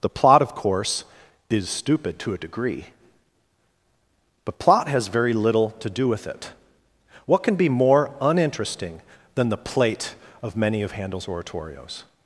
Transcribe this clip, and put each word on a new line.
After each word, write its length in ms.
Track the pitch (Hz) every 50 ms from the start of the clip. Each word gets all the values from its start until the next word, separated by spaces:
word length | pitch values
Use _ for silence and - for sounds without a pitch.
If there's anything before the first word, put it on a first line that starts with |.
The 80 | - 151
plot, 320 | _ - - 131 135 151
of 140 | 143 - -
course, 500 | - - 104 95 92 - - - - - - - - - _ _ _ _ _
is 200 | 113 107 92 -
stupid 500 | - - - - 151 156 - 92 80 -
to 140 | - 110 98
a 40 |
degree, 500 | 90 - 80 - 110 120 123 80 65 87 - _ _ _ _ _ _ _ _ _ _ _ _ _ _ _ _ _ _ _ _ _ _ _ _ _ _ _ _ _ _ _
but 140 | - - _
plot 280 | - 175 185 233 -
has 200 | 151 139 127 110
very 260 | 98 104 117 120 120 113
little 400 | 110 104 113 110 110 110 107 107 -
to 100 | - 107
do 180 | 92 120 131
with 200 | 123 110 101 -
it; 240 | 80 - - - - - _ _ _ _ _ _ _ _ _ _ _ - - _
what 180 | - 170 190 -
can 120 | 247 202
be 140 | 175 185 151
more 420 | 127 123 131 131 135 147 147 143 - -
uninteresting 840 | 131 143 165 180 165 147 - - 107 - - - 98 85 82 78 _ _ - _ _ _ _
than 140 | 135 123 117
the 80 | 104
plate 580 | - - - - 135 123 113 104 - - - - - - - - -
of 140 | - 110 95
many 260 | 110 110 107 110 107
of 120 | 104 95 -
Handel's 340 | 107 98 95 92 92 -
oratorios? 760 | - 90 87 85 - - 85 78 80 71 67 64 - - - - _ _ _ _